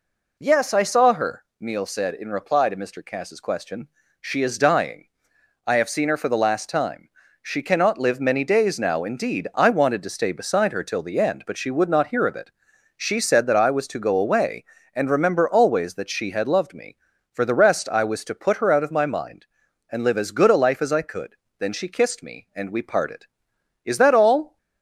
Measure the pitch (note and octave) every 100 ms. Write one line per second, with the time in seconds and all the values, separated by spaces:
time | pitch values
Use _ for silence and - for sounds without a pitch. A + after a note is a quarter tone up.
0 | _ _ _ _ G3 D4+ - G3+ G3+ A#3+
1 | B3 F#3 G2+ - _ _ A2+ G#2+ F#2+ -
2 | F#2+ E2 G#2+ G2+ - D3 B2 G2 G2 -
3 | - G2 F2 D#2+ - F2+ - G2+ - _
4 | _ _ - C3+ B2+ A2+ D3 D#3+ D#2 A1
5 | _ _ _ _ _ _ - A#2+ A#2 -
6 | D3+ D3+ C#3+ A#2 A2 G#2+ - E3 A2 G#1
7 | _ _ _ _ - D3 - F3+ F#3+ E3
8 | B2+ C3 C3 C3 C#3 G#3+ G#3+ D#3 G2 E2
9 | F#2 B2+ B3 A#2 E2+ - D3 F#3+ C3+ A2+
10 | F2+ - G#2 F2 - G3 G#3 G#2+ E2+ F#2+
11 | E2 G#2 G#3 C#2 - G#2 C3 C3 F3 D#3
12 | D3 B3 C#3 A#1+ - _ _ _ _ _
13 | - A3 - A#2+ B2 G#2+ A#2 C#3 - A#2+
14 | G#2+ F#2+ G#2+ A3 D#3 A1 _ _ _ B2
15 | C3+ C#3+ F3 E3+ E3 G#3+ A3+ G#2 F2 -
16 | G2 - G#2 G#2+ A2 F3+ D#3+ D#2+ G1+ _
17 | _ _ _ - A#2+ B2 G#3 E3+ - A2
18 | A2 G#2+ - A2+ - G#3 G#3+ D3 D3+ D#3
19 | D3 F#2+ B1 A1 _ _ _ _ _ A2+
20 | A#2+ G#2+ G#2 G#2 G#3+ F#3 B2+ C3+ D3 D#3
21 | D#3+ G2+ C2+ _ _ _ G2 G2+ F2+ -
22 | A#3+ - C#2+ A#1+ _ - G2 A2 - G#2
23 | D#2 - _ _ _ _ _ _ - A#2+
24 | C4+ B3 G#3+ C#4 D4+ _ _ _